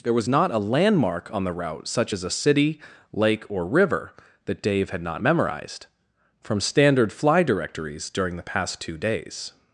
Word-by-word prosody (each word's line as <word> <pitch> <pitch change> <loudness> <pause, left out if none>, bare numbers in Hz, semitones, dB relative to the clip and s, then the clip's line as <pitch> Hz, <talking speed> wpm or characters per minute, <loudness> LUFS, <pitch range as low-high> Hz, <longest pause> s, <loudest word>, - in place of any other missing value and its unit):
There 120 - +1
was 120 +1 0
not 140 +4 +3
a 110 - 0
landmark 125 - +1
on 100 -2 -2
the 90 - -3
route, 85 0 -8
such - - -1
as 95 -3 -5
a 90 - -5
city, 145 - +2 0.3
lake 110 +1 0
or 90 -4 -4
river, - - +2 0.3
that - - -6
Dave 100 -2 0
had 95 -3 -6
not 80 -3 -7
memorized, - - -1 0.5
from 105 -2 -3
standard 130 0 +4
"fly" 150 - +4
directories 80 - -4
during 90 -2 -3
the 85 - -11
past - - -4
two 85 - -9
days. - - -5
100 Hz, 180 wpm, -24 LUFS, 90-135 Hz, 0.5 s, standard